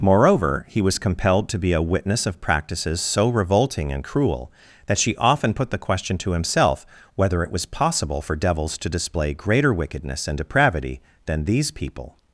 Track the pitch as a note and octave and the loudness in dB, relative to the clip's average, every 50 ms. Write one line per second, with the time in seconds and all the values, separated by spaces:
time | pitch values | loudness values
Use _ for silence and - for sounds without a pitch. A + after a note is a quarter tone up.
0 | G#2 G2 F#2+ G2+ B2+ F3+ G3+ C3+ F2+ C#2+ C#2 C2+ - - - A2+ F#2+ F#2+ F#2 - | 6 6 6 8 8 6 6 4 2 0 -2 -2 -6 -4 -2 0 2 2 0 0
1 | - G#2 F2+ - - G2 F#2 G2 F2 - - F#2 F#2+ F#2 E2+ D#2 E2 E2 F2+ F2+ | -2 -2 -2 2 2 2 2 2 0 -2 -4 -2 0 2 2 2 2 0 0 0
2 | - G2 G#2 A#2 - A2 F2 - - - E2 D#2 - - E2+ - - D#2+ D#2+ D#2+ | 0 -2 -2 0 -2 -4 -6 -4 -2 -2 -2 -2 -2 -6 -8 -6 -4 -4 -4 -4
3 | - - - G#2 G#2 B2 A#2+ A#2 F#2+ F2 G2 G#2 C3 C#3 - - D2+ C#2+ C#2 C#2 | -4 -2 2 2 2 2 2 0 0 4 4 2 2 2 -2 -4 -4 -4 -4 -6
4 | C2+ - - C#3 C#3+ G#2 D2 A#1+ B1 - _ _ - - - - - - G#2+ - | -6 -4 -2 0 0 0 0 -4 -8 -14 _ _ -20 -20 -20 -16 -4 -2 0 0
5 | - A#2+ G#2 - A#2 A#2+ C#3+ D3 - A#2 G2+ - C3 - - F2+ - - F#2+ F#2 | 0 -2 0 2 2 2 2 2 0 -2 0 -2 -2 -4 -4 -6 -2 -2 -2 -2
6 | - - F#2+ F2 - G2 F2 E2+ E2+ - - E3 C#3+ F2+ C2+ - - - - - | -2 -4 -4 -2 -2 -2 -2 0 -2 0 2 4 4 4 2 -2 -8 -20 -20 -20
7 | - _ _ - F#3+ G3 F3+ F3 E2+ - - F2+ - _ - - C#3+ E3 E3 - | -20 _ _ 0 2 2 2 0 0 -2 -2 -6 -6 _ -2 0 0 0 0 -2
8 | - D2 C#2+ C#2+ - - D#2+ D2+ G2 F2+ E2+ D#2 D#2 D#2+ - - - F2 D#2+ E2+ | -4 -4 -4 -6 -4 -4 -4 0 0 0 0 0 -2 -4 -6 -6 -6 -4 -4 -4
9 | - - - E2+ D2+ D2 C#2+ - - G2 G#2+ C3 C#3+ C#3+ G#2+ E2+ D#2 - - D2 | -4 -4 -2 -2 -2 -2 -4 -4 0 2 2 4 4 2 2 0 -2 -4 -6 -10
10 | D2 C#2 C2 - - - D2+ C#2+ D2 _ - C3+ C#3+ C3 F2 D#2 C2+ C2 C2 - | -8 -8 -8 -6 -6 -6 -4 -4 -6 _ 2 4 4 4 2 0 -4 -6 -10 -10
11 | _ _ _ _ _ - D#2 D#2 D2+ E2+ A2 C3+ D3+ - - - D2+ C2 - B1 | _ _ _ _ _ -4 -2 -2 0 0 0 0 0 -4 -6 -8 -10 -8 -8 -12
12 | B1 - _ _ _ _ | -16 -16 _ _ _ _